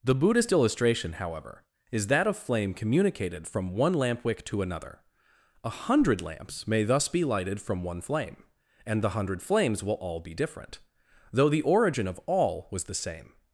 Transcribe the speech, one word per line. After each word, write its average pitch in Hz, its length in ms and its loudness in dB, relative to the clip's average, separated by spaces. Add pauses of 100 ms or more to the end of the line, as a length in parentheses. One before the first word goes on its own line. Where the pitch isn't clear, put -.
The 131 120 4
Buddhist 220 360 4
illustration, 117 600 2
however, 80 500 -8 (280)
is 104 160 0
that 147 180 4
of 208 120 0
flame 107 360 0
communicated 107 760 0
from 92 240 -4
one 139 200 2
lamp 123 300 0
wick 117 220 -2
to 101 160 -2
another: 90 420 -6 (640)
a - 260 -4
hundred 196 300 4
lamps - 480 -10
may 110 160 2
thus 131 240 2
be 175 160 0
lighted 98 360 -2
from 95 220 -4
one 87 180 -6
flame, 135 440 -6 (420)
and 110 180 0
the 104 140 0
hundred 95 240 -2
flames 170 420 0
will 95 140 -2
all 85 240 -6
be 82 140 -12
different, - 480 -8 (500)
though 135 180 4
the 151 120 2
origin 156 480 2
of 92 180 -8
all 120 440 0
was 98 200 -6
the 92 100 -6
same. 80 340 -10 (180)